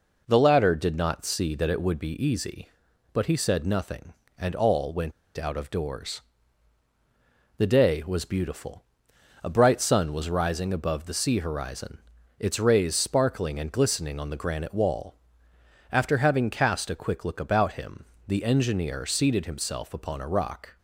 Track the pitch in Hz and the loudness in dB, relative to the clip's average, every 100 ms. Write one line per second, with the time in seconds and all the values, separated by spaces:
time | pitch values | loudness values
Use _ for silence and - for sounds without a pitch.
0 | _ _ - 117 147 147 101 80 90 80 | _ _ 4 6 8 8 6 4 0 0
1 | 82 - - - 85 73 82 85 90 78 | 0 -2 -6 -2 -2 0 0 0 0 -2
2 | 80 - 143 101 - - - _ _ _ | -4 -4 -2 -2 -6 -12 -20 _ _ _
3 | _ 117 - 165 - 90 87 101 - - | _ -2 0 0 2 0 0 -2 -4 -12
4 | 87 - _ _ 90 82 113 78 69 85 | -12 -20 _ _ -6 2 2 2 -2 -4
5 | 80 - _ - 76 71 76 92 76 65 | -6 -8 _ -8 -6 -6 -4 -4 -4 -8
6 | - - _ _ _ _ _ _ _ _ | -10 -14 _ _ _ _ _ _ _ _
7 | _ _ _ _ _ _ 104 127 110 78 | _ _ _ _ _ _ 4 6 6 4
8 | 80 90 - 95 78 - - - _ _ | -2 -4 -2 -2 -2 -6 -12 -14 _ _
9 | _ _ _ - - 104 123 120 - 113 | _ _ _ -10 -2 6 6 6 2 2
10 | 78 76 80 87 85 82 92 90 82 78 | 2 -2 -2 0 0 -2 -4 -2 -2 -4
11 | 78 82 - 113 80 76 65 65 - - | -4 -4 0 0 -2 -6 -8 -10 -14 -16
12 | - - _ _ 101 - 117 110 87 - | -20 -20 _ _ -4 2 4 4 4 -2
13 | - 135 131 - 82 73 76 - 135 - | 0 0 0 -2 -4 -4 -4 0 0 0
14 | 78 71 73 73 87 78 - 101 101 62 | -6 -6 -6 -4 -4 -4 -4 0 0 0
15 | - _ _ _ _ _ _ _ _ 127 | -10 _ _ _ _ _ _ _ _ -4
16 | - 143 151 135 117 - 127 92 - 90 | 0 2 2 2 -2 0 0 0 -6 -6
17 | - 92 85 - 82 107 98 - - - | -4 -4 -4 -6 0 2 2 -2 -12 -14
18 | - _ - 98 110 135 123 98 78 65 | -20 _ -4 -2 2 2 2 0 -2 -6
19 | 64 - 139 113 82 73 - 64 - 92 | -4 0 2 0 -4 -6 -6 -6 -8 -10
20 | - 71 67 95 69 - - _ | -8 -8 -2 -2 -2 -8 -16 _